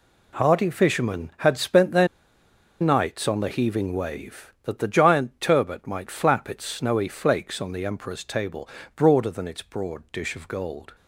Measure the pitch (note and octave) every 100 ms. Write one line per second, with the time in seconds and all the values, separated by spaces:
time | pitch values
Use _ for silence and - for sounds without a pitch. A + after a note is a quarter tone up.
0 | _ _ _ - C3+ E3+ F#3 - F3+ -
1 | A#2 F2+ E2 - D3+ C3 - F3+ F3+ F3
2 | F3+ _ _ _ _ _ _ _ E3 C3+
3 | E2+ - - G#2+ G2 - A#2+ G#2 G2 F2+
4 | E2+ D2 - - - _ - G#2 A2+ E3
5 | D#3+ D#3 B2 _ - D#3 F#2+ F2 - F#2+
6 | F#2 - D#3+ B2+ - - - - A#2+ A2+
7 | G2 - D3+ G2+ - - F#2 F#2 G2 G2+
8 | - F2+ - A2+ G2+ D#2+ C#2 - - -
9 | D#3 C#3 A2 F#2 F2+ E2 - G#2+ F#2 D#2
10 | - - E2 - E2 G2 F2+ C#2+ - _